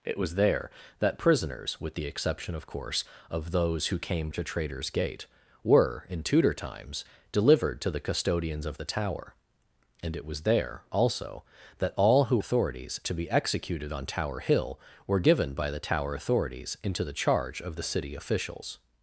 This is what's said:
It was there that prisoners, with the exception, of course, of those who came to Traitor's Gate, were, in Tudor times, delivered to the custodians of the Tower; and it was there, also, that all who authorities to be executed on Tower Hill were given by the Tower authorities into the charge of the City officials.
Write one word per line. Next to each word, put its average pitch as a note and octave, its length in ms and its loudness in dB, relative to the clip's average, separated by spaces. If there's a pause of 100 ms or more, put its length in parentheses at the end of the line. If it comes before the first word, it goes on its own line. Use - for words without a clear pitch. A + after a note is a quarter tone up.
It - 140 -4
was F2 180 -2
there F#2+ 360 2 (280)
that G2+ 200 0
prisoners, C#2 600 2
with D#2+ 140 -4
the D2+ 140 -4
exception, - 480 -4
of D2+ 100 -8
course, - 380 -4 (260)
of E2 220 -4
those E2+ 360 2
who F2 120 0
came D#2+ 300 -2
to E2+ 120 -4
Traitor's C#2+ 460 -4
Gate, - 380 -4 (360)
were, F#2 460 6
in E2+ 140 -4
Tudor C#3 320 4
times, G#1+ 500 -10 (280)
delivered G#2 500 4
to G2 80 0
the D#2 100 -2
custodians E2 680 -2
of D2+ 120 -6
the F2 60 -8
Tower; - 500 -4 (680)
and E2 140 -4
it - 80 -6
was D#2 180 -6
there, D#2 480 0
also, F#2 540 0 (340)
that F2+ 180 0
all A#2 280 6
who A#2 140 2
authorities D2+ 640 -2
to - 120 -4
be E2 160 -4
executed D#2+ 640 -2
on C#2 120 -6
Tower C#2+ 340 -4
Hill C#2+ 380 0 (300)
were G2 120 4
given F2+ 340 4
by D2 160 -2
the D2 100 -4
Tower D2 340 -2
authorities D2 680 -2
into F#2+ 200 -2
the C#2+ 100 -4
charge D2+ 480 0
of F2 140 -6
the E2 60 -6
City C#2+ 320 -4
officials. - 680 -6 (220)